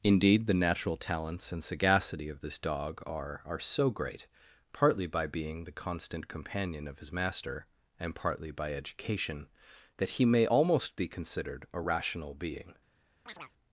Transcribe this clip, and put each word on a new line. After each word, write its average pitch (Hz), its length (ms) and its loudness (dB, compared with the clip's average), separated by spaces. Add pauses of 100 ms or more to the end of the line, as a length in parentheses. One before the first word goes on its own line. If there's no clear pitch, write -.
Indeed 101 440 8
the 101 80 4
natural 87 420 2
talents 82 540 -4
and 85 120 -4
sagacity 90 640 2
of 73 140 -10
this 76 160 -6
dog 76 480 -4
are 73 400 -6
are 80 140 -4
so 135 320 2
great, - 360 -6 (460)
partly 95 320 4
by 80 220 0
being 78 380 -4
the 76 140 -12
constant 85 480 -4
companion 80 600 -6
of 71 100 -10
his 76 140 -14
master, 85 560 -4 (320)
and 85 160 -4
partly 80 340 -2
by 76 240 -4
education, 76 760 -6 (500)
that - 200 -2
he 127 80 6
may 117 220 8
almost 151 500 4
be 90 140 -2
considered 73 640 -6
a 87 80 -4
rational 82 560 -2
being. 78 400 -8 (960)